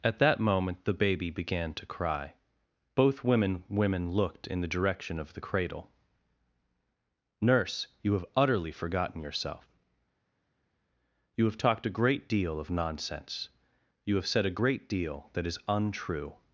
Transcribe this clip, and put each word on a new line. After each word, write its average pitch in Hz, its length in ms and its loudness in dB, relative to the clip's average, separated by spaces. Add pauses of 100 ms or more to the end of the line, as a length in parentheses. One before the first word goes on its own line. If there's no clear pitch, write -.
At 117 160 0
that 143 200 6
moment 95 460 2
the 101 100 2
baby 92 340 0
began 85 460 -4
to - 100 -10
cry; 76 480 -4 (640)
both 135 280 4
women 101 460 2
women 98 400 2
looked 92 380 -2
in 90 140 -2
the 87 140 -4
direction 90 440 -2
of 76 140 -10
the - 80 -10
cradle. - 520 -4 (1500)
"Nurse, 117 460 2 (140)
you 101 120 2
have 92 100 0 (100)
utterly 113 380 2
forgotten 85 480 -4
yourself, 73 480 -8 (1700)
you 113 80 4
have 107 140 0
talked 113 260 2
a 107 140 -4
great 127 280 0
deal 90 320 0
of 78 120 -8
nonsense, 80 800 -4 (580)
you 101 80 2
have 92 100 0
said 104 220 2
a 92 140 -2
great 120 300 0
deal 80 440 -4
that 87 120 -4
is 85 220 -4
untrue. 98 680 -2 (180)